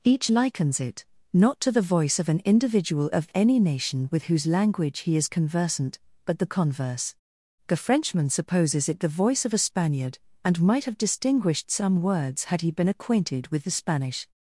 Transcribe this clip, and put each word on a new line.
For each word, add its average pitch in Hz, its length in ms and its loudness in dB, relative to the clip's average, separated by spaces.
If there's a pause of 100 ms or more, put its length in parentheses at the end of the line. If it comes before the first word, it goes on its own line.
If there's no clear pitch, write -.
Each 254 280 2
likens 226 500 2
it, 127 240 -6 (300)
not 208 260 4
to 254 140 0
the 233 80 4
voice 170 380 0
of 165 100 -2
an 160 160 2
individual 202 600 2
of 165 280 -2
any 233 240 4
nation 135 540 0
with 160 120 -2
whose 156 220 0
language 180 520 0
he 165 180 0
is 151 100 0
conversant, 160 720 -2 (260)
but 170 140 -2
the 190 60 0
converse. 135 720 -4 (520)
The - 80 0
Frenchman 190 540 0
supposes 160 580 0
it 156 140 -4
the 160 120 -2
voice 208 300 0
of 226 100 -2
a 214 60 0
Spaniard, 143 580 -2 (280)
and 175 160 2
'might 220 240 2
have 226 120 -6
distinguished 214 720 0
some 190 320 0
words 160 440 -2
had 175 160 -2
he 165 100 0
been 175 160 0
acquainted 185 640 -2
with 151 160 -4
the 175 60 -6
Spanish. 135 540 -4 (220)